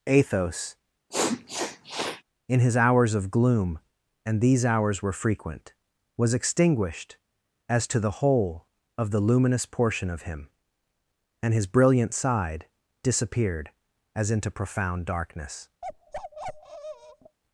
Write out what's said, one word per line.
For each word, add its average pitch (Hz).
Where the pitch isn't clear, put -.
Athos, 110
in 127
his 120
hours 120
of 98
gloom, 113
and 107
these 127
hours 107
were 98
frequent, -
was 117
extinguished 123
as 120
to 120
the 104
whole 110
of 107
the 104
luminous 123
portion 110
of 85
him, 76
and 117
his 110
brilliant 127
side 90
disappeared 104
as 107
into 107
profound 90
darkness. 85